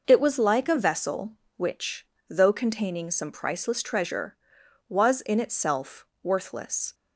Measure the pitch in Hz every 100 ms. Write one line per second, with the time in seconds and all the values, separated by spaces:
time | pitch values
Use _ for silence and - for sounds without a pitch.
0 | - 254 285 262 208 226 262 311 185 156
1 | 165 - 220 - _ - 180 - - -
2 | _ _ _ 160 190 214 233 214 196 170
3 | 170 - 151 - - 143 - 165 - 214
4 | 175 - 90 _ _ _ _ _ _ 190
5 | 226 254 - 214 226 - 156 139 139 -
6 | _ _ 175 190 - 117 - - - _
7 | _